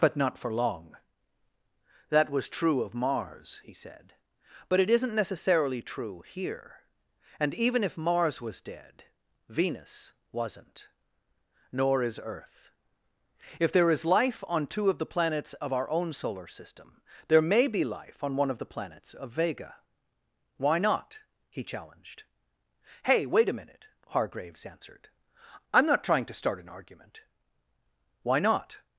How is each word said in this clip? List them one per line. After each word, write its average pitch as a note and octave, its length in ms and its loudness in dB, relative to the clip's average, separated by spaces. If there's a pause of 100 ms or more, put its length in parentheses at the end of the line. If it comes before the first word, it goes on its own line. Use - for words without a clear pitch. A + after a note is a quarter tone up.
But D3+ 160 2
not C3+ 180 0
for A#2+ 160 -8
long. G#2 460 -4 (1120)
"That D3+ 220 4
was C3+ 180 0
true D#3 320 2
of G#2 140 -6
Mars," A2+ 680 -4
he - 120 -16
said. - 400 -14 (560)
"But F#3 100 4
it F#3 100 2
isn't A#3 240 4
necessarily E3 680 2
true G2+ 400 -8
here. C#3+ 640 -10 (540)
And D3 160 -2
even A#3 300 2
if E3+ 140 -4
Mars E3 420 0
was A2+ 220 -8
dead, - 420 -14 (460)
Venus B2 640 -4 (180)
wasn't. - 560 -8 (840)
Nor C3+ 320 2
is A2+ 160 -2
Earth. - 520 -12 (920)
If E3 140 2
there F3 160 6
is E3 260 4
life B3 320 0
on D#3 200 0
two G#3 200 0
of D3+ 120 2
the D#3 120 -4
planets D#3+ 420 0
of C3+ 200 -4
our B2+ 160 -2
own E3 240 -2
solar F#2+ 340 -4
system, - 540 -16 (260)
there D#3+ 140 8
may G#3+ 260 4
be G3+ 160 0
life G#2 400 -6
on C#3 140 -2
one C#3 120 2
of A#2 80 -4
the - 140 -8
planets F2+ 400 -8
of B2+ 180 -10
Vega. C#3 520 -4 (760)
Why D3+ 220 2
not?" - 460 -2 (260)
he - 120 -10
challenged. E2+ 640 -14 (800)
"Hey, A3 220 4
wait G3 240 4
a A#2 100 -4
minute," - 280 -20 (200)
Hargraves G2 560 -4
answered. - 460 -14 (640)
"I'm C4 120 6
not D4 180 2
trying C#3 200 2
to - 160 -4
start G#2 180 -2
an F2 120 -18
argument." F#2+ 540 -18 (1000)
"Why C3 180 2
not?" - 400 0 (200)